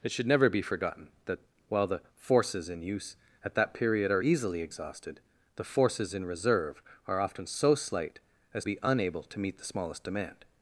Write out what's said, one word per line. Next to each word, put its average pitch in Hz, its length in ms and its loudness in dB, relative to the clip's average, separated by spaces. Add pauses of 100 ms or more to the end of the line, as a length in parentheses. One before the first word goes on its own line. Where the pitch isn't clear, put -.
It - 80 -4
should 120 160 -2
never 135 220 6
be 101 140 0
forgotten 87 460 -4 (160)
that 92 140 -4 (300)
while 101 160 4
the 92 160 -2 (140)
"forces 104 540 2
in 85 120 -8
use" 95 360 -6 (280)
at 104 80 -6
that 110 220 2
period 107 340 2
are 98 140 2
easily 117 400 0
exhausted, 78 580 -10 (360)
the 110 80 -8
"forces 117 500 2
in 95 100 -4
reserve" 87 580 0 (240)
are 95 140 0
often 95 260 -2
so - 280 4
slight 87 460 -2 (340)
as 107 100 -4
be 104 180 -2
unable 117 440 0
to - 160 -8
meet 98 160 -2
the - 80 -16
smallest 87 400 -6
demand. 95 400 -6 (160)